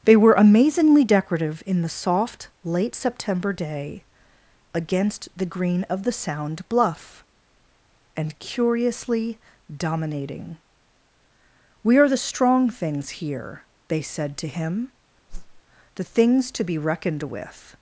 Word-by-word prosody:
They 220 - +9
were 225 +1 +8
amazingly 290 - +7
decorative 170 - +1
in 185 -3 0
the 165 - -4
soft, 190 +8 -2
late 180 +6 -2
September 200 -6 -3
day, 150 -5 -8 0.7
against 185 +5 -2
the 190 +1 -3
green 180 +1 -2
of 190 +2 -4
the 245 - 0
sound 150 -6 -6
bluff, 230 -8 -1 0.9
and 155 -1 -6
curiously 235 -1 -2 0.4
dominating. 155 -1 -6 1.3
"We 235 +5 +6
are 290 0 +8
the 265 -2 0
strong 255 -1 +3
things 150 -8 -6
here," 145 -3 -9 0.2
they 160 -2 -1
said 145 -1 -7
to 160 - -6
him, 175 - -5 1.0
"the 185 - -6
things 245 +6 +3
to - - -3
be 175 -2 -4
reckoned 155 0 -3
with." 145 - -12
185 Hz, 120 wpm, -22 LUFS, 160-235 Hz, 1.3 s, They